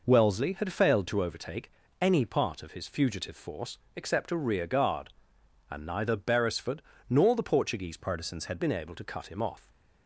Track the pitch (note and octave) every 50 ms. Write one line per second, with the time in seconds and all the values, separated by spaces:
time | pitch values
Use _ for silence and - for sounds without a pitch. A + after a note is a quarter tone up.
0 | - B2 B2 A#2 A2 G#2+ G2 G#2 C3 E3+ F#3+ - G#3 F#3+ - - G3+ D#3+ B2+ G#2
1 | F#2 - A2+ G2+ F#2 F2 E2 - - - E2 - - - _ _ _ _ _ _
2 | F3 F#3+ F#3 D3+ A#2+ - - D#3 B2+ F2 D2 - - - - - - - - -
3 | C#3+ B2 G2+ - - - D#2+ - - F2 D#2 D#2 A#2 - - _ _ _ _ F3
4 | - - - C#3+ - - F3 E3+ D3 A#2+ G#2+ F2+ F2 F2 B2+ C3+ C3+ G#2 E2 C#2+
5 | C#2 - _ - _ _ _ _ _ _ _ _ _ _ - D2+ D#2 D#2+ F2 G2
6 | A2 G#2+ A2+ G#2 - - A#2 A#2+ A#2 A2+ - - - B2 C#3 D#3+ _ - - -
7 | - - B2 C#3 F3 A3+ B3 A3+ - - E3 C#3 - - - G2+ F#2 E2+ - -
8 | - G2 F2+ E2 E2 - F2 D#2+ - - F#2 E2+ E3+ D#3 A#2 F2 D2+ D#2 E2+ -
9 | - - - D#2+ - - E2 G2 A2+ F#2 - - _ _ _ _ _ _ _ _
10 | _